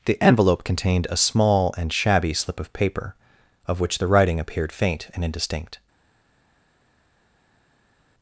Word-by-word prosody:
The - - -1
envelope 95 -7 +5
contained 90 -1 -1
a 85 - -5
small 100 -2 +3
and 85 -2 -5
shabby 90 -7 +2
slip - - -4
of - - -11
paper, - - -4 0.5
of 90 0 -3
which 90 - -2
the 90 - -2
writing 95 -4 +4
appeared 80 +1 -6
faint 90 -7 -3
and 90 - -6
indistinct. 85 -1 -6
90 Hz, 130 wpm, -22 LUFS, 85-95 Hz, 0.5 s, envelope